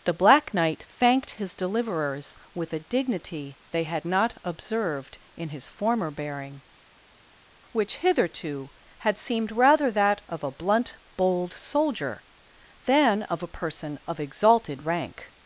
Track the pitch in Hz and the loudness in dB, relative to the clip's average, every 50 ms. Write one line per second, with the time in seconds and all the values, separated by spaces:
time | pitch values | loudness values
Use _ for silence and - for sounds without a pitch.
0 | _ - 165 - 180 202 262 294 - - - 185 165 160 160 - - - - - | _ -2 0 4 6 6 6 6 4 -2 0 0 0 0 0 -4 -10 -20 -2 2
1 | 247 240 254 262 254 - - - 208 180 - - 185 180 202 226 240 226 190 160 | 2 4 4 2 0 -4 -8 -8 -8 -8 -4 -4 -4 -2 0 -2 -2 0 -2 -2
2 | 151 143 135 143 143 - - - - - - 175 165 - - 156 156 _ 240 254 | 0 -2 -2 -4 -8 -12 -14 -18 -20 -10 -6 -6 -6 -4 -4 -8 -6 _ -2 0
3 | 269 262 226 180 - - 175 151 143 139 139 _ - - - 170 165 151 170 156 | 0 0 -2 -2 -4 -6 -8 -8 -8 -8 -12 _ -14 -4 -2 -2 -2 -2 -4 -4
4 | - 165 185 190 214 - - - - 185 160 - - - 220 226 220 175 151 139 | -2 0 0 2 0 0 -2 -6 -6 -6 -6 -6 -6 -4 -4 -2 -2 -2 -2 -4
5 | 135 - - - - - - - 170 151 151 135 - - - - 202 220 240 226 | -6 -10 -18 -20 -20 -20 -10 -8 -8 -8 -8 -10 -12 -14 -10 -2 0 0 0 0
6 | 185 156 147 156 147 147 143 143 139 139 139 135 - - - - _ _ _ - | -2 -4 -4 -6 -6 -6 -6 -8 -8 -10 -14 -16 -18 -20 -20 -20 _ _ _ -20
7 | - _ - - - - - - - - - - - - - 226 208 - - - | -20 _ -20 -20 -20 -20 -20 -20 -20 -20 -20 -20 -20 -6 -4 -4 -2 -2 -4 0
8 | - 359 320 269 196 160 - - - 156 147 139 135 139 - - - - - - | 2 2 4 4 2 0 -2 -6 -6 -4 -6 -6 -8 -10 -16 -20 -20 -20 -20 -2
9 | - 220 208 - - - 240 226 226 208 220 226 247 269 302 302 294 254 196 214 | 0 0 0 0 -4 -2 -2 -2 -2 -2 2 4 6 6 8 6 4 2 2 4
10 | 202 202 208 - - - 175 156 - 139 135 - 160 190 208 233 247 - - - | 4 4 2 0 -4 -10 -8 -4 -4 -6 -6 -4 0 2 2 2 2 -2 -10 -16
11 | - - - - 185 185 185 180 180 180 - - - - - 294 311 302 226 - | -20 -14 -2 2 2 2 2 2 -2 -4 -8 -10 -10 -2 0 2 2 2 0 -2
12 | 151 127 104 - - - - - - - - - - - - - - - 262 302 | -4 -6 -6 -8 -14 -20 -20 -20 -20 -20 -20 -20 -20 -20 -20 -8 0 2 4 4
13 | 294 240 202 208 214 - 175 160 180 - - - 180 156 - - - 151 147 139 | 4 4 2 2 0 -4 -4 -4 -4 -10 -8 -6 -6 -4 -4 -6 -6 -8 -8 -8
14 | - - 165 - 151 139 - - 202 214 233 226 - - 143 131 147 156 170 175 | -6 -8 -6 -6 -6 -8 -4 4 6 6 6 6 2 -4 -10 -6 -2 -2 -2 -2
15 | 135 90 - - - - - - - | -4 -6 -10 -16 -18 -18 -20 -20 -20